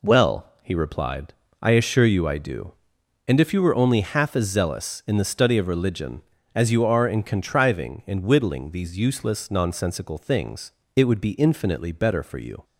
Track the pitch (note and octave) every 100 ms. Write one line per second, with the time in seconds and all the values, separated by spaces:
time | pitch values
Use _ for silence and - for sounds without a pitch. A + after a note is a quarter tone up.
0 | - B2+ E2+ G1+ - _ - E2+ D2+ -
1 | B1+ C2+ D#2 _ _ _ A2+ A#2 - -
2 | A#2 F#2+ D#2+ D2+ D2+ A#1 G1+ _ _ _
3 | _ _ - C3+ D#3+ G3 F3+ A#2+ B2 A#2
4 | F#2+ D3+ D3 C3 G#2 G2 E2+ A#1+ - -
5 | - G#2 F#2+ - B2 A#2 F#2 E2+ F#2+ E2+
6 | C2+ B1 _ _ _ - A#2 A2+ A2+ A#2
7 | A#2+ G#2+ G2+ G2+ - C#3+ C3 F2+ A#1+ C2
8 | - G2 F#2+ C#3+ A2 C2+ C#2 F2 E2+ F2+
9 | A#2+ C3 A2 G#2+ - G2 F2 - F2+ -
10 | F#2+ D#2 - B2 A1+ - - _ _ -
11 | B2+ G#2+ G#2+ G2 D#3 D#3 G2+ C#2+ E2+ D#2+
12 | A2 F2+ - C2+ A1+ G1+ _